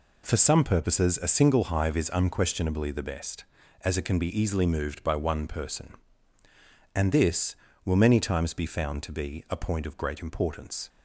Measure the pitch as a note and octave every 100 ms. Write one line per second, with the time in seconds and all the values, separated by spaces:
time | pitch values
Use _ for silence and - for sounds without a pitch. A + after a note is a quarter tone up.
0 | _ _ - A#2+ - D#3+ - F2 F#2+ -
1 | F2+ F2 F2 - C#3+ C3 F#2 D#2+ D#2 D#2
2 | D#2 F2+ F2+ - F2+ - D#2+ D2+ D2 C#2+
3 | C#2 C2 - - - _ _ _ F#2+ F2+
4 | F2 F2+ E2+ G#2+ G#2+ G2 F2 D#2+ D2 D2
5 | - D2+ D#2+ D#2 D2+ - C#2 - - -
6 | _ _ _ _ _ _ _ _ _ -
7 | G2 D3 F#2 - - - _ _ - F#2
8 | A#2 A#2+ - F2 E2 - E2 - D2 C#2+
9 | - D2 D2 D#2 - D#2+ - E2 D#2 -
10 | C#2+ D2 E2 - E2+ - - - - _